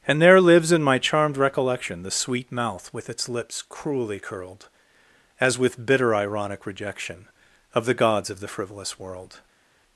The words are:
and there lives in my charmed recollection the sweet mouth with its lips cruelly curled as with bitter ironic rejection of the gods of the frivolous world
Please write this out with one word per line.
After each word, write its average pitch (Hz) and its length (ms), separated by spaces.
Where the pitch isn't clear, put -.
and 147 140
there 185 200
lives 170 300
in 170 100
my 135 160
charmed 151 400
recollection 127 640
the 95 100
sweet 123 400
mouth 117 400
with 117 180
its - 200
lips 120 380
cruelly 120 520
curled 92 480
as 127 200
with 123 260
bitter 127 300
ironic 104 500
rejection 98 600
of 113 120
the 123 80
gods 110 360
of 95 100
the 101 80
frivolous 98 520
world 92 420